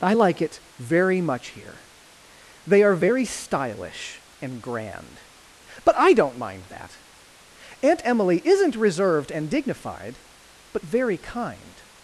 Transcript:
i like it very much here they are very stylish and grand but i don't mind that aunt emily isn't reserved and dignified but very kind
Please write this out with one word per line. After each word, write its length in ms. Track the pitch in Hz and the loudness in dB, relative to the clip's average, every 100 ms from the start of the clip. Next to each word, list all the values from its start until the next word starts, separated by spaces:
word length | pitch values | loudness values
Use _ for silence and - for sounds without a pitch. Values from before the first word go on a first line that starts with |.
i 120 | 180 | 2
like 300 | 226 196 - | 4 2 2
it 180 | 160 - - - | -4 -6 -20 -16
very 440 | 120 170 185 185 | -2 2 2 0
much 280 | 165 127 - | -2 -4 -8
here 320 | 104 - - - - - - - - - - - | -18 -20 -20 -20 -20 -20 -20 -20 -20 -20 -18 2
they 180 | 202 | 4
are 100 | 202 180 | 6 4
very 300 | 175 254 240 | 2 0 -2
stylish 960 | - - 185 127 98 87 - - - - - | -6 -6 -4 -4 -8 -12 -12 -16 -16 -20 -14
and 200 | 135 127 | -12 -10
grand 580 | 123 117 107 - - - - - - - - - | -10 -10 -10 -14 -18 -20 -20 -20 -20 -20 -20 0
but 120 | - 240 | 2 4
i 160 | 330 | 6
don't 240 | 240 147 123 | 6 4 -2
mind 280 | 110 95 92 | -10 -12 -16
that 300 | - 85 - - - - - - - - - | -18 -18 -20 -20 -20 -20 -20 -20 -20 -20 0
aunt 200 | 269 339 | 0 2
emily 380 | 226 240 185 175 | 0 0 2 2
isn't 320 | 302 392 359 220 | 4 4 4 2
reserved 560 | 214 160 196 156 135 | 0 2 0 0 -2
and 180 | 156 151 | -8 -2
dignified 680 | 277 269 160 113 87 101 131 - - - - - | -4 -4 -8 -10 -12 -14 -16 -20 -20 -20 -20 -10
but 140 | - 156 | -10 -4
very 320 | 226 254 175 | -2 -2 -4
kind 640 | - 233 202 107 - - - - | -8 -10 -10 -12 -20 -20 -20 -20